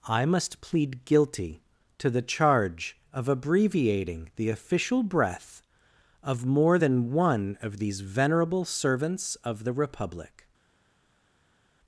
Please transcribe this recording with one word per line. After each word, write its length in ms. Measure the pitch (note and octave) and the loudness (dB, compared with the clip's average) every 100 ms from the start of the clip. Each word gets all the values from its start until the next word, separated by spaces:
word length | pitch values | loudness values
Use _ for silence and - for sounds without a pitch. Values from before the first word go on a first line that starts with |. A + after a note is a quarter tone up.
| - | -2
I 180 | A2+ | 0
must 360 | C#3 F3+ - - | 2 0 -2 -10
plead 440 | - E3+ C#3+ B2+ | -4 -2 -2 -6
guilty 560 | - D3+ C#3 - E2+ D#2+ _ _ _ - | 2 4 4 -2 -10 -10 _ _ _ -2
to 120 | C#3 | 0
the 120 | A#2+ | 0
charge 760 | A#2+ - D3+ C3 G2 E2+ - - _ | -4 2 4 4 2 -4 -12 -14 _
of 160 | C3+ B2 | -6 -2
abbreviating 1000 | C3+ C3+ F3+ G#3+ F3+ A#2 G2+ F2 E2 D#2+ - | -2 2 2 2 2 2 2 -2 -8 -12 -4
the 120 | A2 | -4
official 560 | A2 - F3 - B3+ | -4 -2 -2 0 -2
breath 580 | G#3+ F3+ G#2 F2 - - _ _ _ _ _ _ | 0 0 0 -2 -16 -20 _ _ _ _ _ _
of 220 | C#3 B2 B2+ | -4 -2 2
more 320 | C#3+ D#3+ F3 | 4 6 6
than 360 | D3+ B2+ A#2+ | 4 2 2
one 460 | D3 F3+ A#2 G2 G2+ | 0 2 0 -2 -6
of 160 | A2+ G#2 | -10 -4
these 240 | G#2 G2 | -4 -4
venerable 600 | G2 G#2+ C#3+ E3 E3 F#3 | -6 0 2 2 0 -2
servants 720 | F3 - C#3+ B2+ D#3 F#3 - - | -4 -2 0 0 -2 -4 -8 -8
of 200 | B2 G#2+ | -8 -6
the 100 | A2 | -4
republic. 760 | B2 D3 - G2 F2 D#2+ - _ _ _ _ _ _ _ _ _ _ _ _ _ _ | -2 -4 -4 -8 -8 -16 -20 _ _ _ _ _ _ _ _ _ _ _ _ _ _